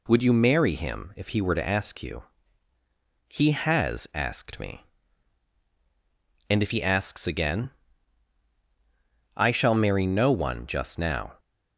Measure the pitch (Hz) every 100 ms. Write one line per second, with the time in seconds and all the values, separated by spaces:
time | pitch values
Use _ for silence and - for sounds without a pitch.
0 | - 117 123 117 120 151 127 73 71 53
1 | - - - 113 92 80 76 104 - -
2 | 62 - - _ _ _ _ _ _ _
3 | _ _ _ - 147 147 156 160 73 58
4 | - 76 64 - - - 50 - _ _
5 | _ _ _ _ _ _ _ _ _ _
6 | _ _ _ _ _ 104 101 113 92 95
7 | - - - 78 76 90 131 _ _ _
8 | _ _ _ _ _ _ _ _ _ _
9 | _ _ _ - 113 120 123 110 104 98
10 | 95 95 131 110 71 60 58 69 - -
11 | 82 65 50 - _ _ _